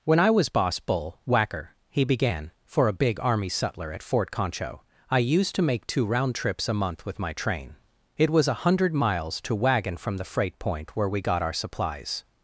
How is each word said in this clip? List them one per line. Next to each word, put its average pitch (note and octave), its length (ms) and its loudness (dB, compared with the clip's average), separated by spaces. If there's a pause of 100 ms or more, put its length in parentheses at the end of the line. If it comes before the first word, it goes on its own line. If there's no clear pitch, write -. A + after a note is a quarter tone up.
"When D#3+ 140 4
I F#3 140 6
was A3 180 4
boss F#2 300 0
bull F2 460 -4
whacker," G#2+ 500 0 (140)
he C#3 160 2
began, A2+ 460 0 (120)
"for C3+ 240 2
a G2+ 160 0
big A#2 160 0
army G#2+ 300 0
sutler E2+ 420 -4
at F2+ 100 -8
Fort A2 300 0
Concho, F2+ 500 -4 (280)
I C3 80 2
used C#3+ 380 2
to G3 60 2
make C3 240 0
two B2 200 0
round B2 300 0
trips - 340 -4
a A2 40 0
month F#2+ 300 -2
with G2+ 160 -8
my E2 140 -4
train. E2 420 -6 (400)
It D#3 140 2
was D#3 180 4
a A#2+ 160 -4
hundred F3+ 300 4
miles F#2 480 0
to A#2 140 -2
wagon G#2 420 0
from G2+ 180 -4
the F#2 80 -4
freight - 340 -2
point D#2 380 -6
where G#2 140 0
we G2+ 100 -2
got F2 220 0
our D#2+ 100 -2
supplies. - 720 -6 (200)